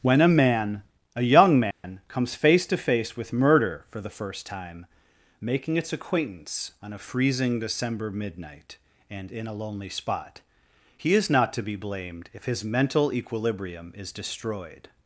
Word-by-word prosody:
When 130 +1 +5
a 165 - +8
man 120 -10 +4 0.3
a 120 - -4
young 140 +5 +8
man 95 -4 -4
comes 125 -1 -3
face 170 +4 +5
to 185 - 0
face 115 -7 -1
with 115 -1 -9
murder 145 +6 +4
for 110 -5 -9
the 105 - -9
first 100 -1 -9
time, 90 -3 -12 0.6
making 135 +8 -2
its 165 -1 -2
acquaintance 125 - -4
on 105 +1 -12
a 100 - -12
freezing 125 +2 0
December 110 -1 -4
midnight 85 -7 -11 0.3
and 95 -2 -12
in 115 +1 -8
a 110 - -9
lonely 105 -2 -9
spot, - - -6 0.6
he 170 +6 +2
is 210 -6 +3
not 125 -5 +4
to - - -4
be 105 0 -6
blamed 90 -4 -9
if - - -17
his 120 -4 -4
mental 135 +6 +1
equilibrium 100 -8 -5
is 95 -2 -10
destroyed. 105 -5 -8
110 Hz, 165 wpm, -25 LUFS, 100-130 Hz, 0.6 s, a